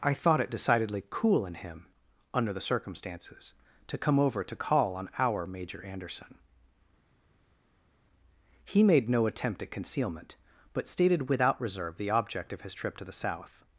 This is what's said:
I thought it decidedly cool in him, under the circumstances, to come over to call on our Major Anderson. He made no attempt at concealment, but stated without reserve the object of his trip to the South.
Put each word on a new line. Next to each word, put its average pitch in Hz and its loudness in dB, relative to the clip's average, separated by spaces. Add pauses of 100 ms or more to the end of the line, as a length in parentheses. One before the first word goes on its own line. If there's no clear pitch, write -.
I 143 0
thought 156 4
it 110 -2
decidedly 110 2
cool 175 2
in 87 -8
him, - -12 (480)
under 117 2
the 92 -4
circumstances, - -6 (320)
to - -6
come 143 4
over 123 2
to - -8
call 113 2
on 95 -6 (100)
our 110 2
Major 92 -8
Anderson. 95 -10 (2250)
He 202 4
made 147 6
no 120 4
attempt 107 -4
at - -10
concealment, 95 -6 (380)
but - -4
stated 175 2
without 131 2
reserve 92 -4
the 101 -2
object 107 0
of 95 -10
his 98 -10
trip - -6
to 98 -10
the - -10
South. - -6 (140)